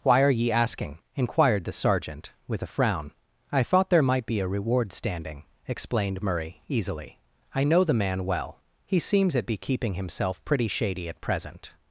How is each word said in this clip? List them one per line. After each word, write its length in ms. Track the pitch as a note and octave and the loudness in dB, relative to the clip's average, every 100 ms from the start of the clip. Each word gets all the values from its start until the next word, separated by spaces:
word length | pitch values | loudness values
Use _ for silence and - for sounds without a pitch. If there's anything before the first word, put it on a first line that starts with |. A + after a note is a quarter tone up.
"Why 180 | C3+ B2+ | 6 6
are 100 | C#3 | 6
ye 200 | A#2 A#2+ | 4 2
asking?" 480 | A2 A#2 - E2 D2 _ | 2 2 0 -6 -10 _
inquired 500 | - B2 - C#3+ G#2 | -4 -2 2 2 2
the 60 | E2+ | -2
sergeant, 600 | - A#2+ F#2+ - D2 - _ - | 0 2 0 -2 -12 -14 _ -8
with 160 | A2 | -6
a 40 | G2 | -4
frown. 440 | - A#2+ F2 D2 _ _ _ _ | 0 0 0 -6 _ _ _ _
"I 120 | C#3 | -2
thought 260 | A#2+ F#3 F#3+ | 2 2 4
there 120 | E3+ | 4
might 240 | C3+ C3 | 4 0
be 140 | A#2+ A2 | 0 -2
a 80 | F#2 | 0
reward 440 | G2+ G#2+ B2 G#2+ | -2 0 0 0
standing," 520 | - G#2+ F2 D#2+ D2 - _ - | -4 -4 -6 -8 -12 -16 _ -8
explained 540 | B2 - A#2 G2+ F#2+ | -6 -2 0 0 -2
Murray, 420 | G2 F2 D#2+ - - | -2 -2 -4 -10 -4
easily. 520 | C3 G2 D#2 C#2+ _ _ _ _ | -2 -2 -6 -10 _ _ _ _
"I 100 | C3+ | -2
know 200 | C#3+ E3+ | 4 4
the 100 | E3 | 4
man 320 | A#2+ G2 F#2+ | 2 2 0
well. 360 | F#2 E2+ C2+ - _ _ | -2 -2 -4 -12 _ _
He 140 | _ F#3 | _ 0
seems 360 | - G3 F#3+ | 2 2 2
at 100 | C3+ | 0
be 120 | G2+ G#2+ | -2 -4
keeping 360 | - B2+ A2+ | -2 -2 -2
himself 500 | F#2 F#2 - F#2+ F#2 | -4 -4 -2 -4 -4
pretty 240 | - C3+ A2+ | -2 0 0
shady 400 | - G#2+ F2+ E2+ | 0 -2 -2 -6
at 140 | - | -8
present. 520 | - F2 - F2 - _ _ | -4 -2 -4 -12 -20 _ _